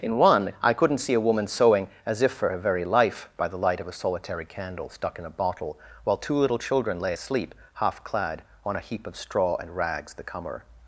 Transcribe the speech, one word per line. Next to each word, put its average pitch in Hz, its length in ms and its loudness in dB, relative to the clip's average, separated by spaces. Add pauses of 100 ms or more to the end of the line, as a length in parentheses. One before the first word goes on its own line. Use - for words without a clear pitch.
In 113 160 -2
one 120 340 6 (120)
I 120 100 6
couldn't 147 240 4
see - 160 -2
a 117 60 4
woman 110 260 2
sewing 101 420 4 (200)
as 113 160 0
if 127 80 4
for - 180 -2
her 92 80 -2
very 90 260 0
life 104 540 2
by 87 100 0
the 90 100 -8
light 90 220 2
of 87 80 -8
a 90 60 -10
solitary 87 520 -4
candle 92 440 -10
stuck - 300 -6
in 85 60 -12
a 80 40 -10
bottle, 90 480 -4 (280)
while 101 120 4
two - 180 -2
little 135 220 2
children 110 420 -2
lay 90 140 -2
asleep, 95 420 -4 (220)
half - 300 -2
clad, 82 380 -4 (220)
on 101 120 -4
a 87 40 -4
heap - 280 -10
of 87 80 -14
straw 92 400 0
and 82 200 -10
rags 82 380 -4
the - 80 -12
comer. 80 420 -10 (220)